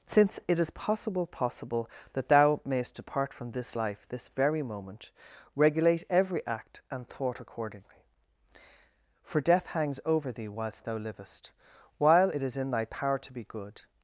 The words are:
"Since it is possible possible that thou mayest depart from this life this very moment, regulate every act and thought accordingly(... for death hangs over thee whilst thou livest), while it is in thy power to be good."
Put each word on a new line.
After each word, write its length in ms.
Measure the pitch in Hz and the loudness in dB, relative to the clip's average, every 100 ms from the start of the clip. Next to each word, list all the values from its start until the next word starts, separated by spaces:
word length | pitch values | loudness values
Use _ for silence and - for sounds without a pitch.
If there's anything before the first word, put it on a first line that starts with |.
| - | 2
"Since 320 | - 202 - - | 4 4 2 -2
it 120 | 170 | 0
is 120 | 165 | 0
possible 560 | - - 214 - 185 170 | -2 -2 -2 -2 -4 -4
possible 600 | - 123 - 117 117 113 - - | -2 -2 -2 -4 -4 -4 -12 -8
that 140 | - - | -8 4
thou 320 | 143 147 151 | 6 8 4
mayest 300 | 135 131 120 | 0 -2 -2
depart 400 | - - 143 135 | -6 -6 -4 -4
from 160 | - 120 | -6 -6
this 260 | 123 120 117 | -4 -4 -2
life 320 | 110 101 - | -2 -4 -10
this 220 | 123 - | -8 -6
very 340 | - 139 156 | 0 0 0
moment, 480 | 127 104 95 107 - _ - - - 139 | -4 -8 -10 -14 -18 _ -20 -20 -12 4
regulate 480 | 151 151 165 170 - | 4 6 4 2 2
every 360 | 185 190 175 - | 2 2 -2 -4
act 340 | 113 - - _ | -6 -8 -18 _
and 160 | 131 120 | -10 -10
thought 360 | - 131 123 | -4 -4 -4
accordingly(... 640 | 120 - 110 104 - - _ _ _ _ _ - - - _ _ _ _ | -10 -8 -8 -10 -20 -20 _ _ _ _ _ -20 -20 -20 _ _ _ _
for 200 | - 156 | -4 -2
death 260 | 139 180 - | 4 2 2
hangs 320 | 170 147 127 - | -2 -2 -2 0
over 260 | 160 143 | 0 -2
thee 180 | 117 107 | -8 -8
whilst 360 | 104 110 - - | -6 -6 -6 -6
thou 120 | 113 | -6
livest), 540 | 107 104 98 - - _ _ - _ _ | -6 -8 -12 -12 -14 _ _ -20 _ _
while 320 | 147 170 190 | 6 6 4
it 100 | 143 | 0
is 140 | 135 131 | -2 -2
in 140 | 135 | -2
thy 120 | 120 113 | -2 -2
power 320 | - 139 135 | -4 -2 -2
to 140 | - | -4
be 120 | 127 | -12
good." 380 | 107 110 101 104 - _ | -10 -10 -10 -14 -20 _